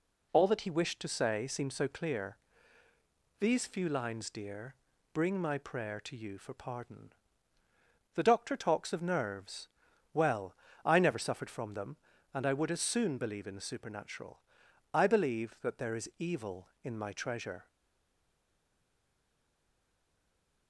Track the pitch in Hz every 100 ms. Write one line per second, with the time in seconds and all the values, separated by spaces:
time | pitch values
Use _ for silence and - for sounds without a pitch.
0 | _ _ _ 151 190 214 190 156 170 -
1 | 156 - 120 107 127 - 139 - 139 -
2 | 165 120 98 - _ _ - - _ _
3 | _ _ _ _ 208 247 - - 180 139
4 | 120 113 110 113 101 101 120 - _ _
5 | _ 156 170 196 165 143 - 131 107 104
6 | - 123 107 98 - 123 - 120 120 104
7 | 107 _ _ _ _ _ _ _ _ _
8 | _ - 165 233 - 277 - 156 - 165
9 | 175 175 107 98 98 - - _ _ _
10 | _ 147 160 110 95 - - - - 170
11 | 170 113 - 120 131 - 110 104 104 147
12 | _ _ _ 139 139 135 156 170 - 240
13 | 214 131 117 104 101 98 - 120 113 104
14 | - - 101 - _ _ - _ _ 156
15 | 190 220 147 113 113 - 123 - 120 113
16 | - _ 170 170 110 92 92 _ 139 110
17 | 104 98 131 117 110 90 - _ _ _
18 | _ _ _ _ _ _ _ _ _ _
19 | _ _ _ _ _ _ _ _ _ _
20 | _ _ _ _ _ _